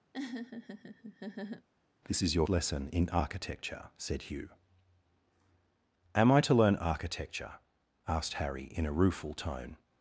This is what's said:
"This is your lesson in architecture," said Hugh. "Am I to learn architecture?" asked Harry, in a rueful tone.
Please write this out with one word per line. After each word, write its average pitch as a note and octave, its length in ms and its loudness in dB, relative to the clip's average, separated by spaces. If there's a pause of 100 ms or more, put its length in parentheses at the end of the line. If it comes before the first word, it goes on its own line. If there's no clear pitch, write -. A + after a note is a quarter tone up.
(2000)
"This - 160 0
is E2 140 0
your D#2+ 120 4
lesson D2 400 0
in F2 200 2
architecture," - 880 -4
said - 260 -6
Hugh. D2 280 -10 (1600)
"Am A2+ 160 6
I C#3+ 120 8
to C#3 120 4
learn G#2+ 220 8
architecture?" - 800 -4 (520)
asked E2 280 -2
Harry, C2+ 300 -4
in D#2+ 200 -4
a D2 80 -2
rueful D#2+ 400 2
tone. B1+ 440 -8 (240)